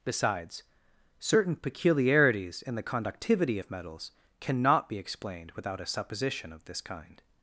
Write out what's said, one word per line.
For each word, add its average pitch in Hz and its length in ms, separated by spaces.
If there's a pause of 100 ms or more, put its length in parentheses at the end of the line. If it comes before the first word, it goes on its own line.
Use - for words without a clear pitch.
Besides, 101 600 (560)
certain 190 360
peculiarities 131 1040
in 123 140
the 107 80
conductivity 123 760
of 92 140
metals 85 420 (280)
cannot 135 480
be 104 100
explained 87 540
without 95 280
a 85 60
supposition 107 680
of 80 120
this - 160
kind. 85 400 (220)